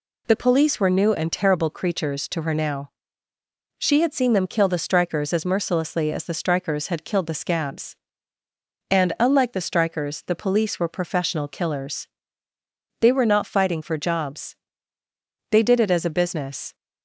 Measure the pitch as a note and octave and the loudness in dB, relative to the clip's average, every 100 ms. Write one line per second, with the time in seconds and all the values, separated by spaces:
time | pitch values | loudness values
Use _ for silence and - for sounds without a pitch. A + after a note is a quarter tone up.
0 | _ _ - A3+ B3 B3+ D4 - F#3+ F#3 | _ _ 0 2 4 4 2 2 2 4
1 | G#3 - D#3+ - G3+ F3 D#3+ - F3+ - | 2 0 -2 0 2 2 0 -2 -4 -2
2 | D3 C#3 - E3 D#3+ D#3 D#3 C#3 C#3 _ | -4 -4 -6 -4 -2 -2 -2 -4 -8 _
3 | _ _ _ _ _ _ _ _ - D4 | _ _ _ _ _ _ _ _ 0 2
4 | D#4+ - B3 A3 F3+ - F#3+ E3+ - F#3 | 2 0 2 2 2 2 2 2 0 2
5 | F3 D3+ D3 E3+ F3+ F#3+ - E3+ D#3+ E3+ | 2 -2 -2 -2 0 -2 0 -2 -2 -2
6 | D3+ D3 - E3 - F3+ - D3 - E3 | -2 -2 -6 -4 0 0 0 -4 -4 -8
7 | - G3+ D#3+ D#3 - E3+ C#3+ - - - | -2 -2 -2 -6 -4 -2 -4 -8 -16 -20
8 | _ _ _ _ _ _ _ _ _ F#3+ | _ _ _ _ _ _ _ _ _ 2
9 | F3+ - B3 C#4+ B3 F#3 - F3 E3 - | 2 2 4 4 2 -2 -2 0 0 -2
10 | D3 - - F3 G3+ G3 A3 - E3+ - | -6 -6 -6 -4 0 0 0 -2 -4 -4
11 | F3 F3+ F3 D#3+ D3 - E3+ C#3+ C#3 - | -2 -2 -2 -4 -6 -4 -4 -2 -6 -10
12 | - _ _ _ _ _ _ _ _ _ | -12 _ _ _ _ _ _ _ _ _
13 | A#3 C4 A#3 G#3 G#3 G3 F#3+ D#3+ - D#3 | 2 4 2 2 2 0 0 -2 -4 -4
14 | F3 E3+ C#3+ D3+ - - _ _ _ _ | -2 -2 -4 -8 -16 -18 _ _ _ _
15 | _ _ _ _ _ G#3+ A3 A#3+ G3 F3 | _ _ _ _ _ 2 4 2 4 0
16 | E3+ D#3+ F3 E3 C#3 - - _ _ _ | 0 -2 -2 -4 -8 -10 -14 _ _ _